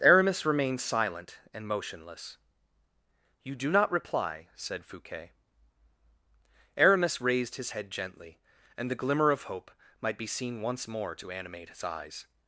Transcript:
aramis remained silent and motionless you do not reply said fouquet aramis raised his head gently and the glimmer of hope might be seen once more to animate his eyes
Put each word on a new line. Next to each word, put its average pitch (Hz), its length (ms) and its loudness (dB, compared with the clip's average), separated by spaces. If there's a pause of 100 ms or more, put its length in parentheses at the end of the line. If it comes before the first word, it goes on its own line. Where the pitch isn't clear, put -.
aramis 185 420 8
remained 139 360 2
silent 92 580 -2 (140)
and 110 140 -8
motionless 85 720 -6 (1040)
you 135 120 -10
do 131 140 -4
not 202 220 4
reply 90 640 -2
said 90 280 -6
fouquet 85 480 -12 (1400)
aramis 175 460 4
raised 123 360 2
his 127 140 -8
head 101 220 -8
gently 87 480 -10 (380)
and 123 120 -4
the 123 60 0
glimmer 143 380 2
of 135 120 -2
hope - 280 -10 (280)
might 110 160 -2
be 113 100 -8
seen 120 360 -6
once 123 240 -4
more 107 300 -4
to 92 160 -10
animate 87 360 -10
his - 140 -14
eyes 80 460 -8 (180)